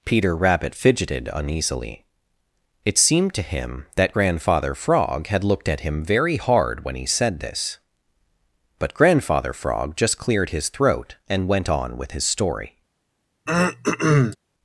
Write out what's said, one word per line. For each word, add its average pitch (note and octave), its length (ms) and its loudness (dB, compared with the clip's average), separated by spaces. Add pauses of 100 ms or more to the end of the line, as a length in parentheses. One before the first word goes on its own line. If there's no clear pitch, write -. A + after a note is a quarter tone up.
Peter G2 300 2
Rabbit E2+ 400 2
fidgeted D#2 560 2
uneasily. C#2+ 720 -6 (800)
It G#2 120 0
seemed F3+ 360 2
to - 80 -4
him C2 440 -6 (120)
that F#2+ 160 2
Grandfather E2 640 0
Frog G2 540 0
had G2 140 0
looked G2+ 260 0
at D2+ 120 -2
him D#2 240 -4
very C3+ 320 0
hard F#2+ 500 0
when C2 120 -6
he C2 100 -8
said G2 340 -2
this. - 380 -8 (1000)
But D2+ 160 -4
Grandfather E2+ 580 2
Frog B1+ 440 -4
just - 220 0
cleared G2+ 320 0
his D#2 180 -4
throat D2+ 480 0 (120)
and F#2+ 200 0
went G2 200 2
on B1+ 280 -2
with B1+ 140 -8
his C#2 140 -6
story. B1 520 -2 (1900)